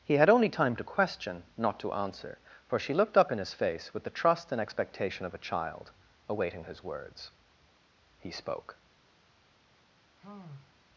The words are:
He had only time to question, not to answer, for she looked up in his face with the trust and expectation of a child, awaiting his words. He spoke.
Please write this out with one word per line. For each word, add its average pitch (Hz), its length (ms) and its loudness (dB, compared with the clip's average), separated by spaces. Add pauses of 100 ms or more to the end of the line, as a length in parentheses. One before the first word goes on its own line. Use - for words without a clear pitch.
He 147 140 2
had 151 120 10
only 226 200 6
time 127 280 2
to - 60 -6
question, - 600 -2 (140)
not 113 220 0
to - 120 -4
answer, - 460 -6 (280)
for 123 140 0
she - 140 -4
looked 208 240 4
up 180 140 6
in 113 60 0
his 95 160 -6
face 85 400 -2
with 104 100 -6
the - 120 -8
trust - 360 2
and 117 80 -2
expectation 101 640 -4
of 87 80 -6
a - 100 -14
child, 82 480 -6 (360)
awaiting 95 380 -2
his 82 180 -14
words. 73 480 -12 (840)
He 85 140 -10
spoke. - 480 -8 (2250)